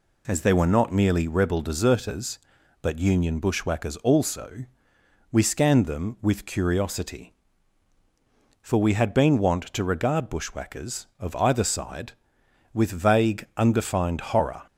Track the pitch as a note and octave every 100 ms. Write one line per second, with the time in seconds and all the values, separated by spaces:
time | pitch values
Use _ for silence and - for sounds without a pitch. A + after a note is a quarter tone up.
0 | _ _ - F2+ G#2 F2+ E2+ A2 A#2+ G2
1 | G2 F2 E2 E2+ F#2+ E2+ D#2 D#2 A#2+ A#2+
2 | - E2+ B2 - _ _ _ _ E2+ D#2+
3 | F#2+ F#2 E2+ D#2+ - - - D#2+ D#2+ D2
4 | A#2+ D3+ - - - - B2 _ _ _
5 | _ _ _ A2+ A2 - D3 C3+ D#2+ D2
6 | F#2+ B2 G#2 G2 - - F2+ F2+ G2 -
7 | F2 - - _ _ _ _ _ _ _
8 | _ _ _ _ _ _ - A2 G#2+ G2+
9 | A2+ B2+ D3+ C3+ G2 F2 - - F#2 F2+
10 | B2 D#3+ B2+ D#2+ - - - - F#2 -
11 | - _ F2+ B1+ A2+ B2 F#2+ - B1 C2+
12 | G#2+ _ _ _ _ _ _ A2 G#2+ F#2
13 | G#2 A2 A2+ G#2 - - A2+ A2 - F#2+
14 | F2 E2 - A2 C#2+ B1 -